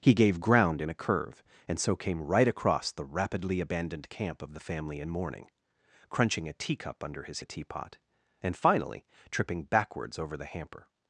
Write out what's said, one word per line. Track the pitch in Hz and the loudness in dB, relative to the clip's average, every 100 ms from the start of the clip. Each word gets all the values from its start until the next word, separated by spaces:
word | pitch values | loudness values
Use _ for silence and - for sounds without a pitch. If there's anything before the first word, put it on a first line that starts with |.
He | 139 | 8
gave | 110 107 87 | 8 6 6
ground | 85 120 92 76 | 6 6 6 2
in | 78 | -4
a | |
curve, | 82 - 92 - - _ _ - | -4 0 0 -2 -12 _ _ -6
and | 82 | -2
so | - | 0
came | 92 104 82 | 0 -2 -4
right | 76 98 123 | 2 4 4
across | - 98 73 - | 2 2 2 -2
the | - | -8
rapidly | 71 80 98 95 92 92 | -6 -4 -2 -4 -2 -2
abandoned | 80 85 85 80 71 | -2 -4 -4 -8 -12
camp | - 98 76 | -8 -6 -6
of | 73 | -12
the | 76 | -12
family | - 80 76 73 | -8 -6 -6 -6
in | 78 | -6
mourning, | 85 87 55 - _ _ _ _ _ _ | -4 -4 -8 -16 _ _ _ _ _ _
crunching | - 117 - 80 | 0 2 0 -6
a | |
teacup | - - 156 - - | -8 -6 -4 -6 -8
under | 76 73 | -8 -8
his | - 78 | -10 -12
the | - | -10
teapot, | - 78 - - - _ _ _ _ | -12 -10 -10 -12 -18 _ _ _ _
and | 95 - | -4 2
finally | 165 180 67 - _ _ - | 4 4 -2 -10 _ _ -8
tripping | - - 87 | -4 -4 -4
backwards | 76 110 104 - 60 - | 0 0 0 -8 -8 -8
over | 78 73 | -8 -8
the | 69 | -10
hamper. | 90 - - _ _ | -10 -12 -16 _ _